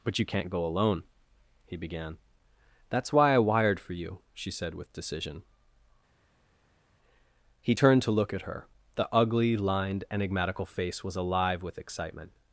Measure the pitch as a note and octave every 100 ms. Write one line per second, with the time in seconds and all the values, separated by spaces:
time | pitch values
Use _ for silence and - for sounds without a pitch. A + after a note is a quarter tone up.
0 | - G#2 G#2 G2 F#2 F#2 E2 E2+ G#2+ F2
1 | - _ _ _ _ _ _ F2 E2+ E2
2 | D#2+ D#2+ _ _ _ _ _ _ _ B2
3 | - D3 C#3+ C3 G#2+ A2 A2 F#2 - F2
4 | E2+ F#2 _ - - - E2+ F2 - -
5 | - D#2+ - D2+ - _ _ _ _ _
6 | _ _ _ _ _ _ _ _ _ _
7 | _ _ _ _ _ _ - A#2 C3+ C3
8 | A#2+ G#2+ G2+ F#2+ - - - _ _ -
9 | - A2 A#2 A#2 A#2 A2+ G2 F#2+ F#2+ F#2+
10 | - G#2 G2 F#2 F2+ F#2+ F#2+ - F2+ -
11 | G2 F2+ F2+ F#2 F2+ F2+ F2+ - - -
12 | E2 C#2+ F2 _ _